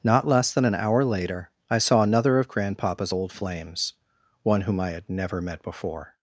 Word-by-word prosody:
Not 115 +5 +4
less 125 -3 +4
than 135 - +3
an 110 -5 +3
hour 110 +6 +2
later, 90 -7 -3 0.2
I 115 - +3
saw 110 0 +5
another 115 +5 +4
of 130 -1 +2
grandpapa's 100 -3 -3
old 95 0 -3
flames; 90 -3 -5 0.5
one 105 -2 +3
whom 100 -2 -1
I 90 -2 -2
had 85 +4 -12
never 95 -1 -4
met 90 -3 -8
before. - - -9
100 Hz, 190 wpm, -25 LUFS, 90-115 Hz, 0.5 s, saw